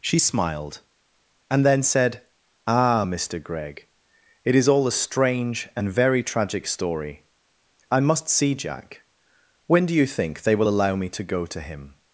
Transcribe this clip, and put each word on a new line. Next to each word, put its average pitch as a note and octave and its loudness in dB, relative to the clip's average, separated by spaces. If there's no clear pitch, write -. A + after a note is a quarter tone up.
She - 0
smiled, D#2 -2
and C3+ 2
then C#3 4
said: B2+ 0
"Ah, A#2 2
Mister F2+ -4
Gregg, D2+ -10
it B2+ 2
is C3 4
all C#3 4
a A#2+ 0
strange B2 -2
and G#2 -2
very B2+ 2
tragic G#2 -2
story. D2+ -6
I C3 4
must D#3 0
see C#3+ 0
Jack. - -10
When F3 4
do E3+ -2
you D3 4
think E2 -4
they A2 4
will G#2+ 2
allow G2+ 2
me F#2 -4
to - -10
go F2 -4
to E2 -10
him?" C#2+ -14